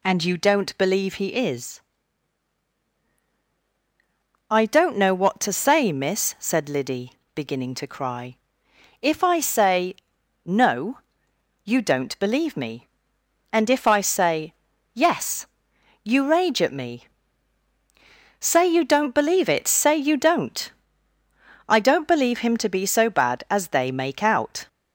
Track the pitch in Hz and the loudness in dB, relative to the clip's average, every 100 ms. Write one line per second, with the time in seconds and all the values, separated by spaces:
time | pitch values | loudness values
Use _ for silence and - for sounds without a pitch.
0 | 190 185 170 175 202 202 190 - 190 190 | 0 0 0 0 2 2 -2 -2 0 2
1 | 190 - 196 247 214 120 - - _ _ | -2 -4 -6 -2 -4 -4 -10 -18 _ _
2 | _ _ _ _ _ _ _ _ _ _ | _ _ _ _ _ _ _ _ _ _
3 | _ _ _ _ _ _ _ _ _ _ | _ _ _ _ _ _ _ _ _ _
4 | _ _ _ _ _ 220 220 294 349 - | _ _ _ _ _ 2 4 4 4 2
5 | 190 185 190 - - - - 311 233 139 | 2 4 0 0 -4 -2 2 2 2 0
6 | 143 214 - - - 165 147 143 135 127 | -4 -4 -6 -6 -2 -2 -2 -4 -4 -8
7 | 123 _ _ - 139 135 127 127 139 - | -10 _ _ -10 -6 -6 -6 -8 -12 -8
8 | 131 123 123 123 _ _ _ _ _ _ | -6 -6 -12 -18 _ _ _ _ _ _
9 | 262 311 359 339 - - 196 185 180 - | -4 0 0 0 0 2 2 2 -2 -10
10 | _ _ _ _ 165 196 240 123 175 269 | _ _ _ _ -4 2 2 2 -6 -10
11 | _ _ _ _ _ _ - 254 208 131 | _ _ _ _ _ _ -2 -2 2 0
12 | 131 - 202 262 330 - 117 113 _ _ | -2 -4 -2 -2 -4 -6 -10 -12 _ _
13 | _ _ _ _ _ 220 220 254 - 208 | _ _ _ _ _ -2 2 2 2 2
14 | 190 - 175 160 156 _ _ _ _ 226 | 0 0 0 0 -6 _ _ _ _ 0
15 | 330 - - - - _ _ _ _ _ | 0 0 -6 -10 -12 _ _ _ _ _
16 | 208 262 269 339 359 254 165 139 123 120 | -2 0 2 2 2 0 -2 -2 -10 -12
17 | _ _ _ _ _ _ _ _ _ _ | _ _ _ _ _ _ _ _ _ _
18 | _ - _ _ - 339 359 339 277 294 | _ -20 _ _ 0 2 4 2 4 2
19 | 294 285 294 370 226 143 - - 294 311 | 2 0 2 0 2 0 0 0 2 2
20 | 277 294 311 330 135 - - _ _ _ | 0 2 2 0 -4 -8 -14 _ _ _
21 | _ _ _ _ _ - - 220 214 330 | _ _ _ _ _ -20 0 2 4 2
22 | 302 330 247 240 233 233 214 190 196 - | 2 2 2 0 -2 -2 -2 -2 -2 0
23 | 226 165 123 123 - 202 175 139 127 131 | 2 2 0 -2 -2 -4 0 -2 -2 -4
24 | 135 - 214 180 113 - - _ _ | -6 -2 0 0 -2 -12 -18 _ _